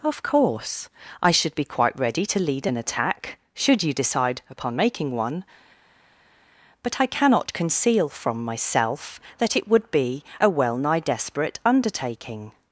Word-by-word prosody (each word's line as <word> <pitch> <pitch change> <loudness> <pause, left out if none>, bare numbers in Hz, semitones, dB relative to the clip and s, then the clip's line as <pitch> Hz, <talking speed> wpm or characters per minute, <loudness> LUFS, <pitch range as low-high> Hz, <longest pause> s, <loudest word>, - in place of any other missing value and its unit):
Of 305 -1 -2
course 290 0 0 0.3
I 175 0 +6
should 160 -2 +4
be 150 -2 -5
quite 120 0 +2
ready 135 - -1
to 200 - +1
lead 140 -7 -2
an 125 - 0
attack 115 - -3 0.2
should 265 -10 +3
you 150 - +1
decide 125 -2 0
upon 125 -2 -6
making 170 - 0
one, 120 +10 -4 1.4
but 245 - -4
I 265 - +4
cannot 265 -1 +3
conceal 185 +4 +2
from 115 -4 -5
myself 115 +2 -2 0.2
that 230 -2 +1
it - - 0
would 225 +1 +3
be 135 -2 -1 0.2
a 210 - +7
well 130 -9 0
nigh 150 +5 +1
desperate 155 -1 -3
undertaking." 125 - -1
150 Hz, 150 wpm, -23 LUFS, -, 1.4 s, a